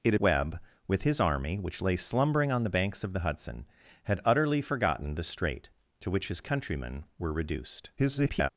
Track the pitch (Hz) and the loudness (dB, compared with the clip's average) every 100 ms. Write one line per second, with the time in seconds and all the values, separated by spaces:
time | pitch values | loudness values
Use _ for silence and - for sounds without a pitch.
0 | 117 107 95 73 71 82 - _ - 95 | 4 6 6 4 0 -4 -14 _ -2 0
1 | 143 147 90 71 71 98 87 - 95 90 | 2 4 2 2 0 -2 -4 -2 0 0
2 | - 120 143 147 143 123 110 92 98 - | 0 2 2 2 2 0 0 2 0 -2
3 | 101 92 85 73 - 58 - _ - - | -6 -2 -2 -4 -8 -10 -12 _ -20 -12
4 | - 98 117 127 151 147 - 135 98 62 | -2 0 4 4 4 0 -2 0 2 0
5 | 73 76 85 - 82 65 - _ _ _ | -2 -4 -6 -2 -2 -2 -12 _ _ _
6 | - 95 - 87 - 143 - 76 62 67 | -2 -2 -2 -6 -4 -6 -4 -6 -6 -10
7 | - - 85 78 78 73 - - - - | -12 -6 -4 -2 -2 -4 -6 -12 -14 -2
8 | 135 139 143 - 139 | -2 0 0 2 0